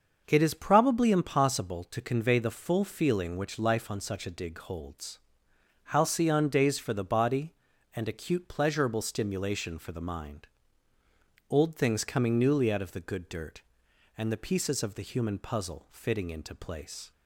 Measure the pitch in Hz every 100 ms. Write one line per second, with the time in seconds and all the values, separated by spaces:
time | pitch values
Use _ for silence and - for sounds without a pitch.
0 | _ _ - 151 160 - - 202 262 233
1 | 240 190 - 143 135 - 90 87 87 -
2 | - 120 110 120 113 - - 180 202 -
3 | 156 104 85 87 98 - 110 113 - 101
4 | - 101 - 87 87 80 - 87 71 -
5 | - - _ _ _ _ _ _ - 143
6 | 160 - 165 151 151 139 139 139 - 104
7 | 95 113 117 135 160 _ _ _ _ -
8 | 113 - - 175 - - 151 151 131 110
9 | - - 104 95 98 104 - 82 - 82
10 | 85 85 73 76 - _ _ _ _ _
11 | _ _ _ _ _ 143 160 156 127 107
12 | - 135 117 117 127 147 120 101 92 95
13 | - 98 85 85 78 - _ _ _ _
14 | _ - 110 110 - 185 - 139 107 101
15 | 98 127 113 101 - 113 90 76 _ -
16 | - 107 87 80 - - - 80 73 -
17 | - _